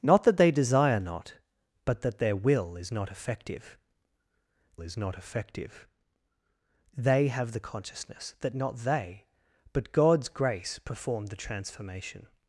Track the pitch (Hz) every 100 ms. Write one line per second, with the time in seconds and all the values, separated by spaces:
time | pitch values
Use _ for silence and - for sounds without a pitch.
0 | 139 202 240 190 170 147 123 131 143 110
1 | 90 82 - - _ _ _ _ - 120
2 | 123 - 113 101 113 139 87 87 90 110
3 | 98 95 - 113 - - - - _ _
4 | _ _ _ _ _ _ _ - 82 107
5 | 101 95 - 117 - - - - - _
6 | _ _ _ _ _ _ _ _ _ -
7 | 123 131 143 127 120 110 - 107 - -
8 | - - - - 135 131 131 120 117 147
9 | 90 98 _ _ _ _ _ 139 - 160
10 | 156 165 120 - 135 98 - - - 113
11 | - 113 104 101 - 104 98 - 98 95
12 | - - - _